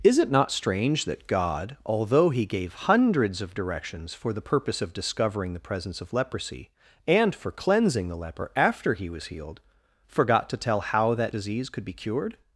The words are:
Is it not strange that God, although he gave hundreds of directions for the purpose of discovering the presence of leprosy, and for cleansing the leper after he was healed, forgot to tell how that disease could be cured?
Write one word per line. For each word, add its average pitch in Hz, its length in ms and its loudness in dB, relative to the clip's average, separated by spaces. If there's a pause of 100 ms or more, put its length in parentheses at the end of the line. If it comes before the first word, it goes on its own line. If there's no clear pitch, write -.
Is 247 140 8
it 330 140 2
not 139 200 4
strange 117 540 0
that - 220 -6
God, 90 580 -2
although 113 460 4
he 120 160 0
gave 92 400 -4
hundreds 160 560 4
of 90 120 -10
directions 87 600 -6
for - 180 -4
the 101 80 -4
purpose - 400 0
of 90 140 -4
discovering 101 580 -2
the 87 80 -8
presence 92 400 -6
of 90 140 -10
leprosy, - 560 -4 (360)
and 196 300 4
for - 160 -8
cleansing 185 560 2
the 87 80 -6
leper 85 400 -8
after 160 380 2
he 92 160 -6
was 80 160 -10
healed, 80 340 -12 (480)
forgot 117 420 2
to 123 60 -4
tell 110 240 0
how 110 360 2
that 113 180 -2
disease 110 400 -4
could 101 140 -8
be 95 100 -8
cured? 110 420 -4 (180)